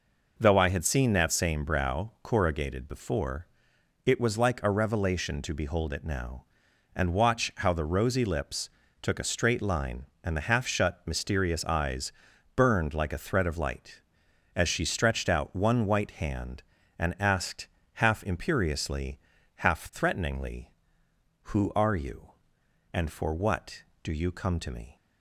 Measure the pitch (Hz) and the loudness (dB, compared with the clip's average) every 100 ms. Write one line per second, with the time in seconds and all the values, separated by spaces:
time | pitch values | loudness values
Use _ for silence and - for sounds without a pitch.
0 | _ _ _ _ 110 98 90 92 - 139 | _ _ _ _ 6 8 6 2 2 2
1 | 127 98 80 - 87 76 73 76 67 67 | 4 4 4 2 0 0 0 0 0 -2
2 | 110 _ - 117 85 78 69 65 65 - | -6 _ -2 2 2 0 -6 -6 -12 -14
3 | - 123 69 71 - _ _ _ _ _ | -4 -4 -2 -6 -12 _ _ _ _ _
4 | - 131 117 104 120 120 104 101 110 110 | 0 2 0 2 0 2 0 2 0 0
5 | 98 90 - 73 - 76 73 82 80 71 | 0 0 -4 -6 -6 -6 -2 -2 -2 -6
6 | 78 67 62 62 _ _ _ _ _ - | -6 -6 -8 -12 _ _ _ _ _ -2
7 | 90 90 117 117 - - 95 85 78 92 | 0 2 2 2 -4 -2 0 0 0 2
8 | 120 123 110 76 - - - _ _ _ | 2 0 0 -2 -4 -8 -10 _ _ _
9 | - 95 - - 117 120 101 82 67 62 | -4 -2 -4 0 0 2 0 0 -2 -6
10 | 65 _ 87 78 71 120 - - 90 - | -12 _ -4 -2 0 0 0 2 0 0
11 | - 78 - 98 90 82 - 80 69 65 | -6 -6 -2 0 0 -2 0 -2 -2 -4
12 | - - - _ _ - 127 101 78 78 | -8 -14 -20 _ _ 4 4 4 2 0
13 | 76 73 - 98 87 80 71 - - - | -2 -4 -2 0 0 0 -4 -4 -14 -20
14 | _ _ _ _ _ - 87 - 85 - | _ _ _ _ _ 0 0 0 -2 2
15 | 117 113 - 82 69 - 107 123 101 104 | 2 2 0 0 0 0 2 2 2 0
16 | 104 - 76 64 62 64 _ _ _ - | -2 -6 -6 -6 -8 -12 _ _ _ -4
17 | 87 - 101 95 - - - _ _ - | -2 0 2 2 -2 -12 -18 _ _ 0
18 | 113 110 - 87 - 147 82 69 - 69 | 0 2 -4 -4 0 0 0 -2 -4 -4
19 | 67 69 _ _ _ - 95 - - - | -6 -10 _ _ _ 2 2 2 -4 -2
20 | 165 - 78 67 65 60 60 _ _ _ | -2 0 -2 -4 -6 -8 -14 _ _ _
21 | _ _ _ _ - 104 101 104 107 95 | _ _ _ _ -4 0 0 2 2 0
22 | 69 - - _ _ _ _ _ _ - | -4 -10 -18 _ _ _ _ _ _ -2
23 | 82 - 80 80 104 87 - - _ _ | -2 -2 -4 0 0 0 -4 -20 _ _
24 | - 78 87 - 95 85 - 58 57 _ | -6 -2 -2 -2 -2 -2 -4 -10 -14 _
25 | _ _ | _ _